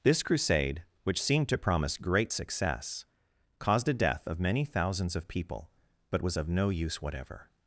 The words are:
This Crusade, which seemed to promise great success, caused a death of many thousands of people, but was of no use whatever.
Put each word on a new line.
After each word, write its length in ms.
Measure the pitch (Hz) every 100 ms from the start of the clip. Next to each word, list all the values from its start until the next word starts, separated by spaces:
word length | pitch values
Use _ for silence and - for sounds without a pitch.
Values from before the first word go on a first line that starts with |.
This 200 | 127 160
Crusade, 580 | - 160 - 80 69 76 - _
which 180 | - 190
seemed 260 | - 139 139
to 100 | 120
promise 380 | - 85 71 -
great 360 | - 92 113
success, 760 | - - - 92 64 - - - _ _ _ _ _
caused 300 | - 110 139
a 40 |
death 300 | 123 80 60 -
of 100 | 82
many 260 | 92 123
thousands 520 | 147 92 90 95 90 85
of 100 | -
people, 440 | 87 82 58 - _ _ _ _
but 140 | 90
was 140 | 90 85
of 120 | 78
no 220 | 90 101
use 320 | 90 80 -
whatever. 480 | 73 67 65 - - _